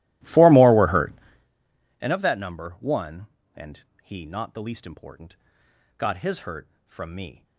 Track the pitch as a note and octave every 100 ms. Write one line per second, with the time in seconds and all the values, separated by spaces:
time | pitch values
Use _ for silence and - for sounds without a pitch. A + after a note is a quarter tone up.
0 | _ _ - D#3+ E3+ C#3 B2+ A2 F2 F2
1 | - - _ _ _ _ _ _ _ _
2 | B2 F#3+ F#3+ A2+ F#2+ E2 E2+ F2 C3 C3+
3 | D#2+ E2+ G#2+ _ _ - D#2 - _ _
4 | _ G2 D#2 G2 A2+ A2+ G#2+ A#2 F2 D#2
5 | D#2 C2 E2 _ _ _ _ _ _ _
6 | G#2+ F#2 F3 F#3 - D#2+ _ _ _ -
7 | E2+ F2 F2 B1+ _